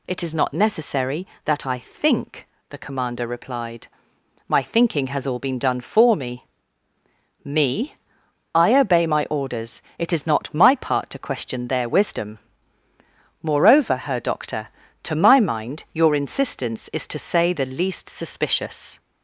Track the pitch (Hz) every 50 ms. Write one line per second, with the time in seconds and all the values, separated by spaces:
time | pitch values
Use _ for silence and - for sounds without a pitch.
0 | _ - 185 - 175 160 151 160 143 - - 165 208 214 - - 147 - - 135
1 | 127 131 143 170 190 _ - - _ 143 151 - - 139 127 123 - - - -
2 | - 311 254 143 - _ - - - _ _ _ _ _ - - - - 139 131
3 | 127 123 120 120 123 117 120 120 - - 127 120 117 117 117 117 - _ _ _
4 | _ _ _ _ _ _ _ _ _ _ - 139 127 - - 226 247 - - 151
5 | 135 131 139 139 127 139 127 120 - 135 131 123 131 131 123 127 - - - 214
6 | 240 247 214 156 131 123 123 120 _ _ _ _ _ _ _ _ _ _ _ _
7 | _ _ _ _ _ _ _ _ _ 139 143 156 147 127 127 175 254 - - _
8 | _ _ _ _ _ _ _ _ _ _ - 165 165 196 240 277 269 185 180 170
9 | 170 160 156 151 143 - 151 143 139 131 127 113 113 117 - - _ _ _ -
10 | 170 - 170 151 - 165 151 - - - - 151 185 240 277 - - - 127 117
11 | - _ - 143 - - 139 - - - - 123 123 120 131 127 123 117 131 185
12 | 208 - - 127 107 104 107 - _ _ _ _ _ _ _ _ _ _ _ _
13 | _ _ _ _ _ _ _ _ - 160 147 143 156 208 262 302 254 - 135 127
14 | - 143 131 123 - 127 - - - - - 110 107 - _ _ _ _ _ _
15 | - - 151 156 180 220 262 269 214 151 117 110 110 117 143 170 - _ _ 160
16 | 165 156 151 147 143 135 - - 277 - - - 131 113 113 - - - - 156
17 | - - - 147 - - - 170 170 175 180 147 135 131 131 143 185 190 180 -
18 | - - - - 165 - - - 151 - - - 110 - - - - - - -
19 | _ _ _ _